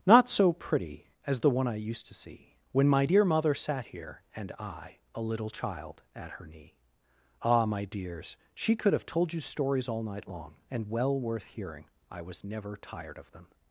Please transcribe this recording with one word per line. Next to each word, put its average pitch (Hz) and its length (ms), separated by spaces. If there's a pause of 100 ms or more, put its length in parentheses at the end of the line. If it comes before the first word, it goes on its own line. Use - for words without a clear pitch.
"Not 240 220
so 190 240
pretty 87 580 (180)
as 131 140
the 151 100
one 127 160
I 117 80
used 107 320
to - 80
see - 420 (140)
when 135 160
my 139 180
dear 190 220
mother 156 280
sat 135 340
here, 80 360 (120)
and 104 180
I, 87 460 (140)
a 117 80
little 110 300
child, 80 520 (120)
at 82 180
her - 140
knee. 78 320 (600)
Ah, 117 240
my 101 220
dears, 90 500 (180)
she 220 220
could 202 160
have - 140
told 165 260
you 165 80
stories 135 480
all 113 140
night 104 260
long, 80 280 (140)
and 110 200
well 131 280
worth 113 260
hearing. 80 420 (240)
I 87 100
was 87 240
never 104 320
tired 78 400
of - 160
them." 90 160 (220)